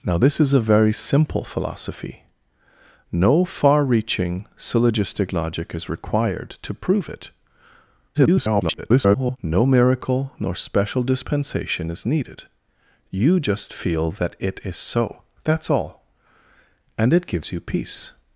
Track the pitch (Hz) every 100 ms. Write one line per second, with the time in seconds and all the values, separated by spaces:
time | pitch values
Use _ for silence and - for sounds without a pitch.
0 | 113 85 131 - 143 135 110 107 110 107
1 | - 139 156 - - - 85 85 - -
2 | - - _ _ _ _ _ _ _ _
3 | _ 85 95 156 180 - 143 147 139 117
4 | - - 87 90 - - - 117 120 113
5 | 98 - 92 87 82 82 - 82 - 76
6 | - 110 113 - - - - 104 - 208
7 | - - - _ _ _ _ _ _ _
8 | _ - 180 185 - 104 117 101 - 131
9 | 101 110 127 123 80 85 131 131 123 127
10 | - 127 135 - 95 87 - 101 104 127
11 | 123 127 - 147 139 - - - 82 85
12 | 107 156 - - - _ _ _ _ _
13 | _ 95 127 185 104 101 - - 95 80
14 | 82 - 87 - 98 - 98 85 - 120
15 | 110 - _ _ - 160 - 135 76 -
16 | _ _ _ _ _ _ _ _ _ -
17 | 113 170 - 87 - 87 - 87 - -
18 | - _ _